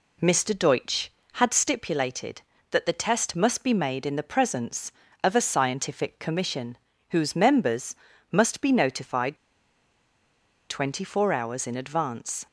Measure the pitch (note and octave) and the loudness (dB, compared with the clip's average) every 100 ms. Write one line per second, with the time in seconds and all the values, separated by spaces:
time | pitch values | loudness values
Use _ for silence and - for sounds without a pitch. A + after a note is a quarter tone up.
0 | _ _ E3+ F3 - G3 D#3+ B2+ - - | _ _ 2 2 0 2 4 2 0 -6
1 | - _ _ - B3 - - B3+ - D3 | -6 _ _ 0 2 2 0 -2 -2 -2
2 | B2+ - - - _ _ _ E3+ - E3+ | -2 -4 -10 -12 _ _ _ 0 0 -2
3 | - A#3 - E3+ A3 - C4 G#3+ C#3 C3 | 0 0 0 2 2 2 0 2 0 -2
4 | C#3+ C#3+ - - C4+ B2+ A2+ - - _ | -2 -4 -2 0 0 -2 -6 -8 -12 _
5 | _ _ F#3 A3+ - D3 C3 C3 - - | _ _ 2 2 2 2 2 0 -6 -4
6 | - _ - E3 F#3 C#3+ A#2+ B2 _ _ | -6 _ -4 -2 -4 -6 -8 -12 _ _
7 | _ E3+ D3+ E3+ A3 C#4+ C3 A#2 - - | _ 0 0 4 4 6 2 -2 -6 -14
8 | _ _ _ E3+ A3+ - C#4 A#3+ C3+ - | _ _ _ 2 2 2 2 4 2 0
9 | - B2+ B2+ D#3 _ _ _ _ _ _ | -4 -2 -2 -6 _ _ _ _ _ _
10 | _ _ _ _ _ _ _ - C#3 - | _ _ _ _ _ _ _ -4 -4 -4
11 | F#3+ G3+ G#3 C#3 A#2 B2+ - A#2+ C3 D#3+ | -4 0 2 2 -2 -6 -6 -6 -4 -2
12 | D3 A#2 - - - | -2 -6 -8 -10 -8